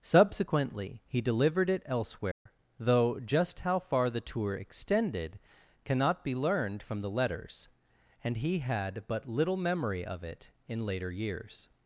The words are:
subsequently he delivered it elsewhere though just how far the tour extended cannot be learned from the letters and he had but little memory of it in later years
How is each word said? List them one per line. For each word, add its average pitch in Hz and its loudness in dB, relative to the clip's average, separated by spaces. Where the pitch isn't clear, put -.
subsequently 143 4
he 123 -2
delivered 147 4
it 190 -2
elsewhere - -4
though 120 4
just 143 0
how 185 0
far 127 0
the 117 -4
tour 104 -2
extended 98 -2
cannot 139 2
be 127 -2
learned 131 -2
from 104 -4
the 101 -4
letters 107 -4
and 120 -2
he 160 0
had 107 -2
but 110 -4
little 156 0
memory 156 -2
of 92 -8
it 82 -12
in 113 -4
later 92 -2
years 98 -6